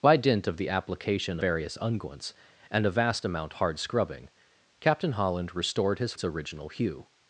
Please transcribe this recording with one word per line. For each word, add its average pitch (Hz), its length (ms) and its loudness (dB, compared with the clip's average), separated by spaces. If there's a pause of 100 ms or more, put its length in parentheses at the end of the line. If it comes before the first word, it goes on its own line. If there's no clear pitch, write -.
By 151 160 10
dint 120 300 4
of 87 100 -2
the 95 120 -2
application 95 680 -2
various 80 420 0
unguents, 92 540 -4 (360)
and 104 160 0
a 101 40 4
vast 117 340 0
amount 82 320 -4
hard 85 240 0
scrubbing, 73 500 -2 (520)
Captain 156 320 2
Holland 90 420 0
restored 95 440 0
his 120 140 -4
its - 100 -8
original 76 460 -6
hue. 76 400 -4 (220)